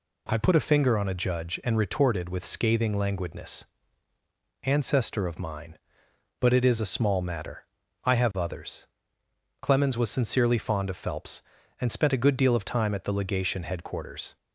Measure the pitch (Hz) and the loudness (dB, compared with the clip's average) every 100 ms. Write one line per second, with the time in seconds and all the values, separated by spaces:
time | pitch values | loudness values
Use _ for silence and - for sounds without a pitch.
0 | _ _ - 113 - 165 - 147 135 110 | _ _ -4 0 4 2 4 2 4 2
1 | 98 92 98 85 82 - 123 113 104 - | 0 -2 -2 -4 -4 -6 0 0 0 2
2 | 135 98 87 92 - - 113 113 113 104 | 2 2 -2 -4 -4 0 0 2 0 0
3 | 101 95 87 82 73 - - _ _ _ | -2 -2 -6 -6 -8 -8 -10 _ _ _
4 | _ _ _ _ _ _ - 143 139 139 | _ _ _ _ _ _ -2 0 2 2
5 | - - 90 85 85 76 78 - _ _ | 0 -2 -4 -4 -8 -8 -14 -18 _ _
6 | _ _ _ _ 123 127 127 110 107 - | _ _ _ _ 2 4 4 4 2 2
7 | 110 95 90 82 - - _ _ _ _ | 2 2 -2 -4 -8 -12 _ _ _ _
8 | - 120 120 98 85 76 - - - _ | 0 2 2 0 -4 -4 -8 -10 -12 _
9 | _ _ _ _ _ _ - 135 139 120 | _ _ _ _ _ _ 0 2 2 2
10 | 120 - 117 131 120 120 - 101 95 90 | 0 2 0 2 2 2 0 -2 -2 -4
11 | - 78 - - _ _ _ _ 123 - | -6 -6 -6 -8 _ _ _ _ -2 0
12 | 147 131 135 135 131 117 - 120 110 101 | 0 4 2 4 2 2 0 -2 0 -2
13 | - 101 98 98 92 95 82 87 - 85 | -2 -2 0 -2 -2 -4 -4 -6 -6 -8
14 | 76 71 - - _ | -8 -8 -10 -10 _